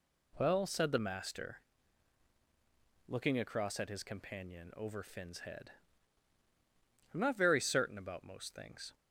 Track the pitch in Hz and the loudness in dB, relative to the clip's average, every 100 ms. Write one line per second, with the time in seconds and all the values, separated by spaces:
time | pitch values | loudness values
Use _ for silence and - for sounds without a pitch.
0 | _ _ _ - 139 185 190 - 160 135 | _ _ _ 2 4 4 2 2 4 4
1 | 104 95 - - - - _ _ _ _ | 2 -2 -4 -6 -8 -10 _ _ _ _
2 | _ _ _ _ _ _ _ _ _ _ | _ _ _ _ _ _ _ _ _ _
3 | - 123 151 131 107 117 101 - 101 101 | -4 0 2 2 2 0 0 -2 -4 -4
4 | - 101 - 98 92 87 87 - 107 104 | -6 -8 -6 -8 -8 -10 -12 -6 -4 -4
5 | - - 87 87 - 82 - - _ _ | -8 -10 -8 -8 -8 -10 -12 -20 _ _
6 | _ _ _ _ _ _ _ _ _ _ | _ _ _ _ _ _ _ _ _ _
7 | _ - 262 277 180 143 - 143 120 104 | _ 0 0 6 6 6 6 4 2 -4
8 | 95 90 - 95 - - - - - _ | -6 -8 -10 -10 -10 -10 -12 -12 -14 _
9 | _ | _